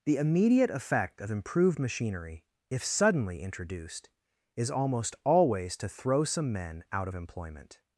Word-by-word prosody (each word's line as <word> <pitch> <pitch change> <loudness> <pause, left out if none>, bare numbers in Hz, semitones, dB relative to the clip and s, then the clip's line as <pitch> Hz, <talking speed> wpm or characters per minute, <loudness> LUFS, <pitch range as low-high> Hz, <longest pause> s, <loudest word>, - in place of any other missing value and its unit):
The 150 -1 +2
immediate 210 - +5
effect 110 -8 -2
of 100 +2 -7
improved 165 - +2
machinery, 90 - -5 0.2
if 130 -1 -5
suddenly 135 - +2
introduced, 90 -3 -10 0.4
is 120 0 -2
almost 125 -4 -1
always 115 - +4
to 100 - -6
throw 130 +8 0
some 150 -4 -1
men 85 -3 -8
out 95 -1 -3
of 95 - -7
employment. 85 -4 -13
110 Hz, 145 wpm, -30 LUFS, 90-145 Hz, 0.4 s, immediate